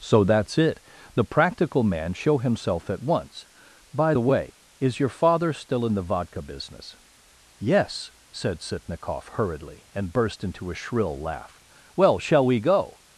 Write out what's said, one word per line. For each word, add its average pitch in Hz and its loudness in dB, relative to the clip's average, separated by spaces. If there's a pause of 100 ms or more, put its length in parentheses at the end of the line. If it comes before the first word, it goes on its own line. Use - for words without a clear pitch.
"So 110 6
that's 107 2
it. 160 2 (340)
The 123 2
practical 151 2
man 87 0
show 147 0
himself 113 -2
at 92 -4
once. - -4 (480)
By 156 2
the 131 4
way, 117 0 (240)
is 131 0
your 131 2
father 165 2
still 123 -2
in 110 2
the 98 0
vodka 87 -4
business?" - -14 (640)
"Yes," - -2 (180)
said 92 -4
Sitnikov - -8
hurriedly 76 -6
and 98 -6
burst 113 -2
into 90 -6
a 82 -8
shrill 87 -4
laugh. - -10 (380)
"Well, 160 4
shall 139 4
we 123 2
go?" 160 0 (160)